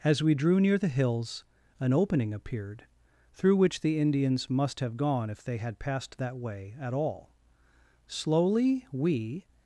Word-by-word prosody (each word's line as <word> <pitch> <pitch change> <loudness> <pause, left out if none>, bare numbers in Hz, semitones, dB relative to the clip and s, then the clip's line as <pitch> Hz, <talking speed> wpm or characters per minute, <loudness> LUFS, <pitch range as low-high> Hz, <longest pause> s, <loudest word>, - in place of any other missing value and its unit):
As 150 0 +3
we 155 0 +6
drew 165 +6 +4
near 200 +1 +5
the 200 - 0
hills 120 -6 -1 0.3
an 130 -1 +2
opening 150 - +2
appeared, 105 0 -9 0.5
through 190 +1 +4
which 185 -4 +3
the 155 -1 +1
Indians 140 -3 +1
must 135 0 0
have 120 -3 -4
gone 135 -6 0
if 105 - -11
they 125 -2 -5
had 115 -2 -7
passed 135 +1 -6
that 130 -1 -5
way 105 -4 -10
at 125 -3 -6
all. 145 - -3 0.8
Slowly 225 +12 +2
we 140 - -2
135 Hz, 160 wpm, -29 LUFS, 120-160 Hz, 0.8 s, we